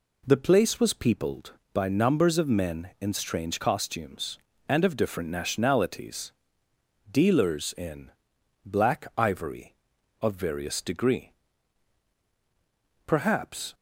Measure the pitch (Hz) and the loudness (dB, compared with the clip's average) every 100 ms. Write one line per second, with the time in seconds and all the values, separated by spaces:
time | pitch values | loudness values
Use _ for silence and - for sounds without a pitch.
0 | _ _ 127 135 - 190 226 - 233 - | _ _ 2 4 6 6 4 2 0 2
1 | 123 104 73 67 - - _ 101 95 98 | 0 2 -2 -6 -14 -20 _ -2 0 2
2 | 117 151 170 160 151 104 92 82 90 _ | 2 4 2 2 2 2 2 -4 -10 _
3 | 104 98 - 87 82 - 123 101 - 87 | -6 -4 -4 -4 -4 -2 0 0 -4 -8
4 | 73 - - - _ _ - 143 185 127 | -12 -12 -12 -12 _ _ -2 0 0 0
5 | 92 - 85 87 85 - 120 135 87 - | -2 -2 -6 -4 -4 -2 0 2 0 -4
6 | 55 - - _ _ _ _ _ _ _ | -12 -12 -14 _ _ _ _ _ _ _
7 | - 131 190 165 92 76 - - 85 73 | -2 2 4 4 2 0 -6 -8 -10 -10
8 | 65 _ _ _ _ _ 101 101 110 - | -18 _ _ _ _ _ -4 2 2 2
9 | - - 113 92 80 60 - _ _ _ | -6 -2 0 0 -6 -10 -16 _ _ _
10 | _ _ 110 95 90 71 73 - - 87 | _ _ -4 -2 -4 -4 -6 -6 -6 -2
11 | 123 110 - _ _ _ _ _ _ _ | 0 0 -6 _ _ _ _ _ _ _
12 | _ _ _ _ _ _ _ _ _ _ | _ _ _ _ _ _ _ _ _ _
13 | - 151 214 190 - - - - | -2 0 2 0 -2 -12 -12 -12